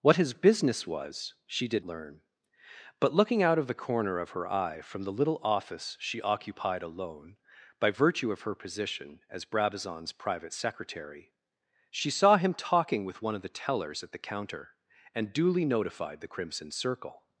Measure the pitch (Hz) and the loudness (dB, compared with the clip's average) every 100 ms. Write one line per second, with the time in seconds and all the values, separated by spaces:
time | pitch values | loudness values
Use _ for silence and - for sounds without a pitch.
0 | 139 160 147 117 196 220 139 110 - 78 | 8 6 4 6 6 6 2 0 -4 -6
1 | 71 - - _ _ - 123 113 87 82 | -6 -10 -14 _ _ -6 -2 -2 -4 -10
2 | 78 73 _ _ _ _ - - - _ | -10 -16 _ _ _ _ -20 -20 -20 _
3 | 139 160 214 226 170 160 131 120 - 117 | 2 4 4 4 4 4 0 -6 -2 0
4 | 104 90 87 90 87 98 87 78 - 101 | 0 -2 -4 -6 -2 -2 -2 -6 -10 -8
5 | 98 101 139 117 107 104 - 82 - - | -6 0 0 2 0 0 0 -12 -10 -10
6 | - 113 101 104 - - 98 90 85 85 | -8 -4 -2 -2 -4 -4 -4 -2 -6 -8
7 | 90 76 80 104 _ - - _ 107 101 | -8 -8 -18 -20 _ -20 -20 _ 0 6
8 | 151 - 117 98 110 95 92 104 101 - | 4 4 -2 -2 -4 -8 -8 -4 -4 -4
9 | 71 76 _ 92 - 110 104 98 98 82 | -10 -18 _ -12 -2 0 0 0 -8 -8
10 | 82 - 104 87 82 - 117 - 113 - | -10 -6 -4 -4 -6 -4 -4 -4 -10 -10
11 | 73 73 - _ _ _ _ _ _ - | -10 -14 -20 _ _ _ _ _ _ -6
12 | 147 - 202 208 185 175 - 175 160 113 | -4 6 8 8 6 0 2 2 4 0
13 | 95 - 110 107 95 - - 127 76 76 | -2 -4 -4 -2 -6 -6 -2 -2 -2 -8
14 | - - - 104 104 76 - _ _ _ | -12 -12 -6 -6 -6 -10 -12 _ _ _
15 | - 117 107 131 175 180 156 117 92 - | -10 -6 -4 2 2 4 2 2 0 -4
16 | 78 76 82 - 85 - 76 - - 127 | -8 -8 -10 -8 -6 -8 -10 -6 -4 -4
17 | 65 - _ _ | -10 -14 _ _